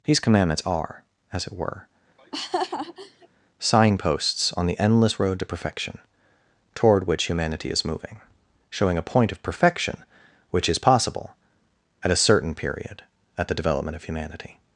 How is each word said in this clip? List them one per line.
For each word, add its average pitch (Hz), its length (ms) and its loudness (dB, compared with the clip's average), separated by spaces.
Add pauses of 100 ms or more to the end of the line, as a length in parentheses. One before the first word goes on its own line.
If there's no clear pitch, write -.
These 151 140 4
commandments 95 460 4
are, 85 380 -4 (280)
as 90 140 -4
it - 80 -12
were, 90 340 -8 (1700)
signposts 104 960 2
on 87 120 -2
the 87 140 0
endless 110 400 4
road 95 200 0
to 95 60 -4
perfection, - 520 -8 (760)
toward 101 320 4
which 82 200 0
humanity 80 440 -2
is - 160 -4
moving, 80 340 -8 (500)
showing 90 280 0
a 80 60 -4
point 120 280 2
of - 100 -12
perfection - 560 0 (520)
which 90 180 0
is 82 100 0
possible - 580 2 (680)
at 90 80 2
a 87 40 4
certain 80 380 2
period - 500 -8 (340)
at 85 100 -2
the 87 60 -2
development 80 420 -2
of 80 80 -14
humanity. 78 580 -10 (140)